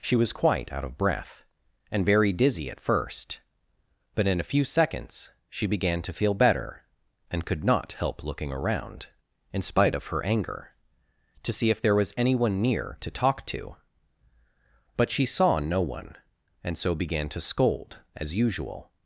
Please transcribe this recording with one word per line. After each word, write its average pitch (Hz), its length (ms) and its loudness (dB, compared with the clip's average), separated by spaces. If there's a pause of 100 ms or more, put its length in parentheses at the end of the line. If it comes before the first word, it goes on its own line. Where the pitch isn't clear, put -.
She - 140 0
was 117 180 4
quite 95 400 0
out 67 100 -4
of 65 140 -8
breath - 460 -2 (480)
and 98 140 0
very 104 280 4
dizzy 87 360 2
at - 100 -12
first, - 640 -2 (760)
but 98 120 2
in 92 120 2
a 85 100 -4
few 143 140 2
seconds - 680 0 (200)
she - 180 -4
began 87 340 0
to 85 120 -6
feel 104 200 0
better 101 500 0 (460)
and 82 160 -4
could 80 180 -4
not 110 300 0
help - 300 -4
looking 73 280 -6
around, 67 560 -4 (460)
in 95 80 0
spite 185 340 2
of - 120 -6
her - 180 -4
anger, 92 460 -2 (720)
to 117 100 2
see 113 160 4
if 107 120 0
there 107 140 4
was 104 220 2
anyone 120 440 2
near 104 400 -2
to - 100 -6
talk - 340 -2
to. - 300 -8 (1200)
But 120 140 2
she 135 140 0
saw 139 340 4
no 82 220 0
one, - 340 -6 (480)
and 87 140 -4
so 87 180 0
began 78 340 -2
to 82 120 -4
scold - 580 2 (160)
as 76 200 -4
usual. 80 560 -2 (140)